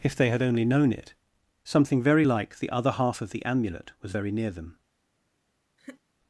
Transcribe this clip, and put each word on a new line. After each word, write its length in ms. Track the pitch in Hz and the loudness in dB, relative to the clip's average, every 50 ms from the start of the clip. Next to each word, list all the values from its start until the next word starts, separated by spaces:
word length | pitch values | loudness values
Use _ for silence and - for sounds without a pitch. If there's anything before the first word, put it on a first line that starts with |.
| - | -2
If 120 | 139 - | -2 2
they 140 | - 135 120 | 2 2 2
had 120 | 117 120 | 2 0
only 240 | 127 127 120 117 113 | 0 0 2 2 2
known 260 | 120 127 143 147 127 | 2 4 4 4 2
it, 220 | 107 - - - - _ _ _ _ _ _ _ _ _ _ | 2 -2 -8 -20 -20 _ _ _ _ _ _ _ _ _ _
something 380 | - - 156 143 - 139 127 | 0 2 2 4 4 2 2
very 240 | 120 143 151 160 156 | 4 4 4 4 4
like 360 | 135 120 107 104 _ - - | 4 2 0 -2 _ -8 -8
the 100 | 135 - | -8 -4
other 220 | - 123 117 135 | -4 -2 0 0
half 300 | 117 - 127 123 120 - | 0 2 0 0 0 -4
of 100 | 120 98 | -8 -8
the 120 | - - - | -8 -8 -6
Amulet 480 | 120 127 131 113 98 82 - - - _ _ | -2 -2 0 0 -2 -4 -8 -14 -18 _ _
was 120 | - 98 | -12 -6
very 240 | 95 107 101 101 | -4 -4 -4 -2
near 180 | 104 110 113 107 | -2 -2 -4 -4
them. 260 | 87 85 80 82 82 _ _ _ _ _ _ _ _ _ _ _ _ _ _ _ _ _ _ _ _ _ _ 269 262 _ _ _ _ _ _ | -6 -8 -12 -14 -16 _ _ _ _ _ _ _ _ _ _ _ _ _ _ _ _ _ _ _ _ _ _ -20 -20 _ _ _ _ _ _